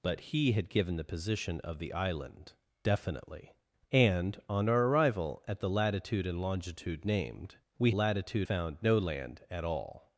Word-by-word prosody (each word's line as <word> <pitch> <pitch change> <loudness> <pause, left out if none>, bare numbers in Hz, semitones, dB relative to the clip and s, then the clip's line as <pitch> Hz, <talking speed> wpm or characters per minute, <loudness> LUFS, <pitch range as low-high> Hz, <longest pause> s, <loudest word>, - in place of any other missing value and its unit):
But - - -1
he 145 -5 +4
had 105 -6 -1
given 90 -5 +1
the 80 - -4
position 85 +2 -3
of 85 -2 -8
the 85 - -7
island 85 -7 -4 0.3
definitely, - - -3 0.4
and, 100 -7 +5
on 100 +1 +1
our 120 +1 +5
arrival 130 - +3
at 105 -1 -5
the 100 - -1
latitude 100 -1 0
and 90 -1 -3
longitude 90 -3 -5
named, 100 -4 -3 0.2
we 120 0 +5
latitude 100 -2 0
found 85 -5 -2
no 110 0 +6
land 70 -10 -4
at 85 -1 -6
all. 85 -1 -6
95 Hz, 160 wpm, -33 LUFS, 85-105 Hz, 0.4 s, no